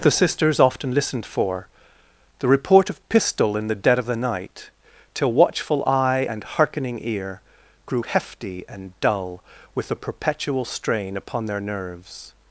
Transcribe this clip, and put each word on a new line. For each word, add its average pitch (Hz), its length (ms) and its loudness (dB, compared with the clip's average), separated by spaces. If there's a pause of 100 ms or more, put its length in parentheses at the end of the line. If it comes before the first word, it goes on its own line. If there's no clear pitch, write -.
The 151 80 6
sisters 156 500 2
often 127 360 4
listened 135 320 -2
for 95 400 -4 (720)
the 131 80 -2
report 160 420 6
of - 180 -12
pistol 113 480 2
in 107 120 -2
the 110 80 0
dead 123 240 4
of 110 80 -6
the 120 80 -2
night, 113 540 -6 (440)
till 131 180 0
watchful 143 540 2
eye 131 420 2
and 110 200 -8
hearkening 135 580 -2
ear 95 380 -6 (440)
grew 120 180 -2
hefty 95 680 -6
and 95 220 -12 (100)
dull 95 400 -2 (320)
with - 160 -4
the 123 60 -2
perpetual - 680 -4
strain 101 520 -4
upon 110 300 -6
their 104 120 -4
nerves. 95 760 -8 (180)